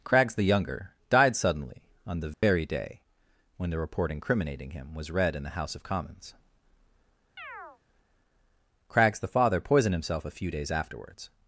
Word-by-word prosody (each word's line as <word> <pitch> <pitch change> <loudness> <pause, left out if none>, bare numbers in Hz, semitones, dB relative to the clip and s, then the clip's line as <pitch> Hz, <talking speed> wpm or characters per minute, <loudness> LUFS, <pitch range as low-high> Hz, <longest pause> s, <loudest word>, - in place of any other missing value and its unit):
Craggs 130 -3 +5
the 105 - 0
younger 100 -2 0 0.2
died - - +7
suddenly 70 -4 -2 0.2
on 85 - -6
the 80 -1 -6
very 85 +1 +2
day - - -7 0.6
when 90 -1 -4
the 80 -1 -3
report 80 +1 -3
incriminating 75 - -3
him 75 -1 -13
was 80 0 -10
read 90 -3 +1
in 75 - -7
the 70 - -9
House - - -6
of - - -15
Commons. - - -7 2.5
Craggs 110 -2 +4
the - - -5
father 125 -2 +3
poisoned 135 -10 +4
himself 80 -3 -4
a - - -8
few 90 - -7
days 75 -1 -6
afterwards. 80 -1 -7
85 Hz, 155 wpm, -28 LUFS, 75-105 Hz, 2.5 s, died